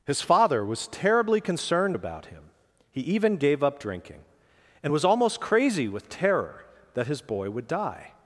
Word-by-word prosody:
His 140 -1 -1
father 180 - +4
was 115 +2 -5
terribly 220 +2 +2
concerned 185 -1 0
about 80 - -9
him. - - -22 0.4
He 130 - -6
even 210 +7 +1
gave 145 -2 +2
up 140 0 +1
drinking 95 -8 -11 0.6
and 145 - -1
was 150 +3 +1
almost 225 +3 +3
crazy 220 - +2
with 105 +1 -10
terror 185 - -1 0.3
that 125 - -2
his 145 -3 -4
boy 100 -3 -6
would 125 +3 -8
die. - - -5
155 Hz, 165 wpm, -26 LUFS, -, 0.6 s, father